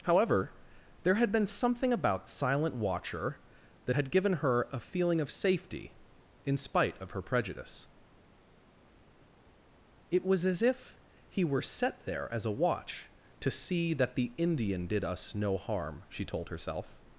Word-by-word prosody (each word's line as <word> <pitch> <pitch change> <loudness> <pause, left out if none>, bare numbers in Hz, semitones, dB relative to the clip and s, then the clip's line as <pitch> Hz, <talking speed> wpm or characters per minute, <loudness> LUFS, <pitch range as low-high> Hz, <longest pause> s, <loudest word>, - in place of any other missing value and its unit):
However, - - +3 0.4
there 185 +2 +5
had 235 0 +3
been 220 -1 +4
something 245 +5 +2
about 95 - +1
silent 145 +3 +1
watcher 100 -6 -3 0.4
that 125 +2 +1
had 140 -1 +1
given 190 +3 +4
her 125 -6 +2
a 130 - -4
feeling 175 +4 +1
of 145 - -2
safety 185 -3 -1 0.5
in 140 0 +1
spite 140 -1 +2
of - - -11
her - - -5
prejudice. - - -3 2.2
"It 180 +1 +2
was 190 -1 +3
as 185 +2 +2
if 255 +1 +1 0.3
he 190 - 0
were 140 -5 +1
set - - 0
there - - -4
as 115 -1 -2
a 110 - 0
watch 105 - -1 0.3
to - - +1
see 170 -2 +1
that 130 -4 +1
the 120 -2 -1
Indian 115 - 0
did 105 0 0
us 90 - -4
no 105 -2 0
harm," 85 -6 -5
she - - -6
told - - -6
herself. - - -7
150 Hz, 155 wpm, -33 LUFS, 115-185 Hz, 2.2 s, there